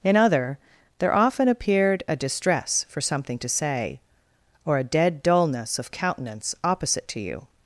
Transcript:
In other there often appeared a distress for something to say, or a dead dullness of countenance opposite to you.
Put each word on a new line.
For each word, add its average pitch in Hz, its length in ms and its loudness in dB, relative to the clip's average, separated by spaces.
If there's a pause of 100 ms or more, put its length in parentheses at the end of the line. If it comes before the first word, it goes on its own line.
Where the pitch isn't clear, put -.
In 196 120 4
other 143 440 4 (400)
there 180 140 2
often 254 340 2
appeared 196 600 2
a 160 80 0
distress - 760 -2
for 147 120 -8
something 135 380 -4
to 123 100 -6
say, 120 500 -4 (680)
or 151 120 2
a 131 60 0
dead 156 400 0
dullness 160 560 2
of 123 120 -10
countenance 120 640 -6 (100)
opposite - 460 -2
to - 100 -8
you. 90 280 -8 (180)